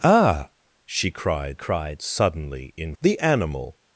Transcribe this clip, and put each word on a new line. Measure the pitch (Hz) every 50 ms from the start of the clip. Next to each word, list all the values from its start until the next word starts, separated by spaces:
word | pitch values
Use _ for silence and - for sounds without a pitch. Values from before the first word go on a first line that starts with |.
| -
"Ah!" | 160 208 233 202 120 82 73 65 - _ _ _ _ _ _ _
she | - - - - 92
cried | - - - 95 80 73 71 71 71
cried | - - - 95 82 78 76 73 -
suddenly | - - - - 110 92 78 82 76 71 69 65 67 65 _
in | - 82 80 76 _
The | - 190 208 -
animal! | 156 160 151 123 90 76 71 65 62 64 - _ _ _ _